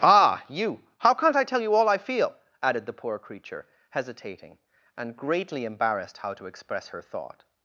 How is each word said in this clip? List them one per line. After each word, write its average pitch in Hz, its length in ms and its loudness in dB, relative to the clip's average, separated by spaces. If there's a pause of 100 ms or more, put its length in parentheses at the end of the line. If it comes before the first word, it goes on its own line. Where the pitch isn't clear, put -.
ah, 160 480 6
you! 143 300 -4 (200)
how 240 140 6
can't 302 220 2
I 277 80 2
tell 262 180 -2
you 214 140 0
all 220 120 4
I 196 120 2
feel?" 240 340 -2 (300)
added 120 240 0
the 113 60 -10
poor 107 260 -6
creature, 92 460 -14 (240)
hesitating, 104 680 -10 (400)
and 117 200 -10
greatly 156 480 -2
embarrassed 110 540 -2
how 101 160 -6
to 98 140 -12
express - 420 -10
her 87 120 -10
thought. - 440 -12 (200)